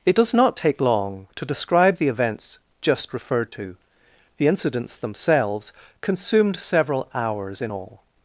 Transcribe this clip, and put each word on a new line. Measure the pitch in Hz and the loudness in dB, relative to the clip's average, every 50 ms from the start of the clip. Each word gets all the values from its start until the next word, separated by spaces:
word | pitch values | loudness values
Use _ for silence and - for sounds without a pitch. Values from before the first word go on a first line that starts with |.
| _ | _
It | 180 180 | 4 4
does | 226 233 - - | 4 2 4 4
not | 233 262 240 - | 4 4 4 2
take | - - 156 139 - | 2 0 0 0 2
long | 139 123 117 104 98 98 98 95 95 _ _ | 2 2 2 2 0 -4 -6 -10 -16 _ _
to | - - | -12 -8
describe | 131 143 - - - 175 170 180 190 185 | -6 -6 -8 -2 2 4 4 6 4 4
the | - 160 | 2 0
events | 139 117 110 123 113 107 - - - - _ _ _ _ _ | -2 2 2 0 0 0 -6 -10 -16 -16 _ _ _ _ _
just | - 156 135 - - - | 0 0 0 0 -2 -10
referred | - 123 - - 131 120 117 - | -10 -10 -6 -2 -2 -2 -2 -4
to, | - - 104 92 90 _ _ _ _ _ _ _ _ _ _ _ _ | -8 -12 -12 -12 -12 _ _ _ _ _ _ _ _ _ _ _ _
the | _ 143 | _ 2
incidents | 147 190 202 - 156 120 123 120 - - | 2 2 2 -2 -4 -4 -4 -8 -8 -10
themselves | - - 110 101 - - - 160 143 113 101 104 107 - - _ - - _ _ _ | -10 -10 -10 -6 -4 2 2 4 4 2 0 -2 -6 -8 -12 _ -20 -20 _ _ _
consumed | - - 190 180 - - 220 220 214 202 185 | -4 -4 -4 -2 -2 2 4 4 4 4 0
several | - - - - 165 147 139 143 131 - _ - | -4 -6 0 0 0 2 2 -2 -4 -4 _ -4
hours | 127 117 113 107 104 98 98 98 - | -2 -2 -2 -2 -4 -6 -8 -6 -6
in | 131 107 | -6 -6
all. | 104 95 92 - 104 - _ _ _ _ | -6 -8 -10 -14 -18 -20 _ _ _ _